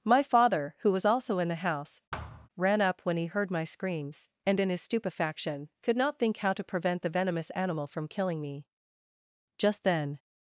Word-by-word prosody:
My 245 Hz, +5 st, +6 dB
father, 235 Hz, -, +4 dB
who 210 Hz, -, +4 dB
was 190 Hz, +1 st, 0 dB
also 225 Hz, -1 st, +3 dB
in 175 Hz, -1 st, +1 dB
the 170 Hz, +1 st, -4 dB
house, 155 Hz, -4 st, -3 dB, 0.6 s
ran 195 Hz, +4 st, +3 dB
up 185 Hz, -2 st, +2 dB
when 175 Hz, -2 st, 0 dB
he 165 Hz, 0 st, -1 dB
heard 205 Hz, +3 st, -1 dB
my 165 Hz, -3 st, -1 dB
screams, 160 Hz, -3 st, -5 dB, 0.2 s
and 195 Hz, 0 st, +3 dB
in 195 Hz, -1 st, +2 dB
his 180 Hz, -1 st, -1 dB
stupefaction 160 Hz, -, -3 dB
could 235 Hz, 0 st, +2 dB
not 290 Hz, +3 st, +1 dB
think 225 Hz, -2 st, +1 dB
how 195 Hz, -2 st, +2 dB
to 200 Hz, 0 st, -7 dB
prevent 180 Hz, -1 st, -1 dB
the 175 Hz, -, 0 dB
venomous 175 Hz, -2 st, -1 dB
animal 180 Hz, -6 st, -2 dB
from 155 Hz, +1 st, -7 dB
killing 185 Hz, -5 st, -2 dB
me. 145 Hz, -1 st, -9 dB, 0.9 s
Just 205 Hz, 0 st, +2 dB
then 150 Hz, -6 st, +1 dB
180 Hz, 190 wpm, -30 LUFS, 160-205 Hz, 0.9 s, My